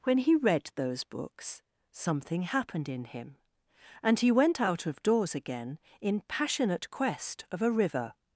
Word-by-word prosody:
When 255 -1 +4
he 315 +6 +6
read 220 - +2
those 130 -2 -3
books - - -10 0.3
something 165 +2 -3
happened 180 - -2
in 125 -2 -6
him, 125 +4 -13 0.6
and 225 0 +4
he 245 0 +6
went 270 +4 +5
out 180 -6 +1
of 155 -4 -6
doors 215 -7 +3
again 130 +1 -7 0.2
in 205 0 -1
passionate 260 - -1
quest 265 -3 -3
of 185 +4 -5
a 235 - +4
river. 150 - 0
180 Hz, 160 wpm, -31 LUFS, -, 0.6 s, he